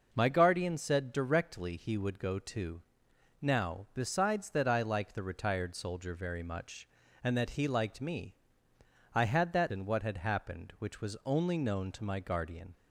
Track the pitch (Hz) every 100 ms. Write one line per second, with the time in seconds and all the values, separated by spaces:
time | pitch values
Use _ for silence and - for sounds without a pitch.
0 | _ 117 123 156 175 180 180 160 - 143
1 | 131 139 131 160 165 - 87 87 - 107
2 | 98 95 95 95 - 110 87 85 - _
3 | _ _ _ _ 143 127 90 85 101 -
4 | 123 - 196 214 - 151 127 117 110 107
5 | 101 - 92 90 107 95 90 - 90 90
6 | 90 85 90 85 85 85 - - - _
7 | _ - 123 123 117 - 143 123 110 -
8 | 143 151 90 - _ _ _ _ - _
9 | _ 117 117 156 175 175 170 95 95 110
10 | 107 95 110 98 - 85 90 - 107 -
11 | 107 107 - 147 175 170 127 98 95 -
12 | 104 98 90 87 82 82 90 - _